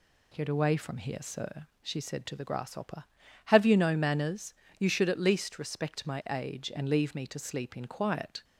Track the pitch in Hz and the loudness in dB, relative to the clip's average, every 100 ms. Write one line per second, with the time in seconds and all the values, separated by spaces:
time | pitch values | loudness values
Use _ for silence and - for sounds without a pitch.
0 | _ _ _ - 147 147 151 156 - 127 | _ _ _ -8 -2 2 2 2 -2 -8
1 | 101 - - - - - 156 _ - 160 | -8 -8 -8 -8 -8 -10 -18 _ -8 -8
2 | - 143 127 143 139 135 127 - - 156 | -6 -8 -8 -12 -6 -6 -6 -12 -12 -14
3 | - _ - - - 220 220 202 165 156 | -16 _ -20 -20 8 8 10 6 6 2
4 | 151 147 151 190 - _ _ _ 190 - | 2 2 0 -4 -12 _ _ _ 0 2
5 | 180 - 180 202 - - 147 - 156 - | 2 4 2 2 -2 -10 -10 -6 -8 -6
6 | 151 135 - 135 131 135 139 - 139 151 | -8 -8 -6 -6 -6 -8 -8 -4 2 2
7 | 147 143 131 147 - 139 123 135 123 - | 2 -4 -10 -10 -8 -8 -8 -10 -12 -4
8 | 208 156 - - _ | -2 -2 -6 -14 _